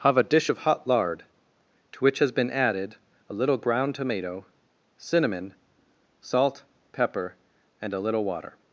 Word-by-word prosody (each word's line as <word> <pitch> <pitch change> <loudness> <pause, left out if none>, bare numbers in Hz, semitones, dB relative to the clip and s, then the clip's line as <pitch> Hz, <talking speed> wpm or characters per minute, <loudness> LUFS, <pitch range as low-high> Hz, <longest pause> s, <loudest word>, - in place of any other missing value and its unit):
Have 140 -1 +5
a 125 - +8
dish 155 +3 +3
of - - 0
hot 155 -4 +1
lard, 90 -11 +1 0.7
to - - -16
which 135 +1 +4
has 140 -4 +4
been 125 +1 +1
added 110 -8 0 0.3
a - - -10
little 130 +7 +2
ground 125 +4 0
tomato, 95 -8 -4 0.5
cinnamon, 95 - 0 0.7
salt, 135 +2 +1 0.3
pepper, 90 0 -2 0.5
and 105 -2 -6
a 100 - -2
little 110 +2 -1
water. 95 -4 -6
120 Hz, 150 wpm, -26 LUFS, 95-135 Hz, 0.7 s, a